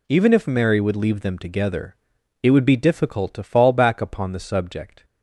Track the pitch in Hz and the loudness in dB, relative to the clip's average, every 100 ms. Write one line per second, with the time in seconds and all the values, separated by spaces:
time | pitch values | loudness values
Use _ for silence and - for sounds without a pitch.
0 | _ 151 220 226 - 123 117 107 101 101 | _ 2 4 2 0 0 2 2 0 -2
1 | 110 104 101 92 87 98 101 87 - _ | -2 -2 -4 -6 -8 -4 -4 -6 -10 _
2 | _ _ _ _ 127 139 127 127 156 - | _ _ _ _ 2 4 4 2 2 0
3 | 151 107 95 - 98 120 127 127 120 113 | -4 -4 -8 -8 -2 4 4 4 0 0
4 | 104 - 95 92 - 98 87 85 71 _ | -8 -6 -8 -8 -4 -6 -4 -12 -14 _
5 | _ _ | _ _